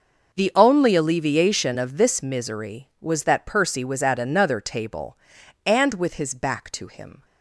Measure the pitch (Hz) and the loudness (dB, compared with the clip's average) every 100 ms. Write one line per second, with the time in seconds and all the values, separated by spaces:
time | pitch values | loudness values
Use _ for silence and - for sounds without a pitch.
0 | _ _ _ - 196 185 226 294 262 180 | _ _ _ -2 2 6 6 8 4 4
1 | 156 170 151 147 180 202 139 123 127 139 | 2 0 2 2 2 0 -2 -4 -6 0
2 | 247 - 135 131 110 107 107 113 135 _ | 0 0 -6 -6 -6 -10 -10 -14 -18 _
3 | 156 160 160 143 - 208 180 135 127 135 | -6 -2 0 -2 0 -2 -2 -4 -6 -2
4 | 135 123 120 175 185 113 - 120 110 78 | 0 0 -2 0 2 0 -4 -8 -8 -10
5 | 67 _ _ - - _ - 233 277 208 | -12 _ _ -20 -20 _ 0 2 2 0
6 | 175 - 143 127 139 123 - - 90 - | -4 -4 -8 -6 -6 -6 -10 -16 -16 -18
7 | 98 - _ _ | -20 -20 _ _